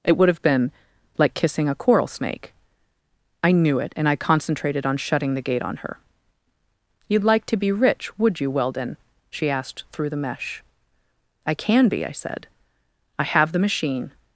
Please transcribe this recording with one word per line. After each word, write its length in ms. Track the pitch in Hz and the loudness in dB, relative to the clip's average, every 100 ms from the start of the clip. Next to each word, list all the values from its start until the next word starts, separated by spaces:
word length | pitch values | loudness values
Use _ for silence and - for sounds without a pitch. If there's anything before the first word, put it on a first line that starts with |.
It 140 | - 170 | 2 4
would 120 | 180 | 4
have 120 | 170 | 4
been 300 | 156 131 123 _ _ _ _ - | 2 2 0 _ _ _ _ 0
like 160 | 147 | 0
kissing 360 | - 165 - 147 | 2 -2 0 -2
a 60 | |
coral 320 | 139 - 208 131 | 0 4 4 2
snake. 460 | - 123 - - _ _ _ _ _ _ _ _ _ | -4 -6 -6 -14 _ _ _ _ _ _ _ _ _
I 80 | 170 | 2
knew 280 | 180 160 131 | 4 4 0
it 140 | - | -4
and 120 | - 151 | -2 0
I 80 | |
concentrated 680 | 143 - 156 - 151 147 143 | 0 2 0 0 -4 -2 -2
on 120 | 135 139 | -2 -4
shutting 360 | - 147 135 | -2 -2 0
the 80 | 135 | -4
gate 200 | 127 123 | -2 -4
on 160 | 87 - | -4 -8
her. 220 | - - _ _ _ _ _ _ _ _ _ _ _ | -10 -12 _ _ _ _ _ _ _ _ _ _ _
"You'd 160 | 208 | 2
like 220 | 208 220 - | 4 2 0
to 100 | 208 | -2
be 140 | 196 | 0
rich, 460 | 202 247 - - - | 2 2 2 -8 0
would 220 | 226 170 | 0 0
you, 100 | 139 | -2
Weldon?" 460 | 135 127 127 123 - _ _ _ | 0 -2 -4 -8 -10 _ _ _
she 200 | - 151 | -6 -2
asked 360 | 135 135 - - | -2 -6 -16 -14
through 180 | - 151 | -6 -4
the 60 | |
mesh. 480 | 147 139 - - - _ _ _ _ _ _ _ _ | -4 -6 -6 -10 -14 _ _ _ _ _ _ _ _
"I 80 | - | -6
can 340 | 156 - 240 240 | -4 2 4 4
be," 180 | 92 | 2
I 60 | 71 | -6
said. 360 | - - - - _ _ _ _ _ _ - | -8 -10 -10 -12 _ _ _ _ _ _ -6
"I 60 | |
have 280 | 147 160 156 | 0 2 2
the 80 | 175 | 2
machine. 520 | 202 - 147 131 139 _ _ | 0 -2 -4 -4 -8 _ _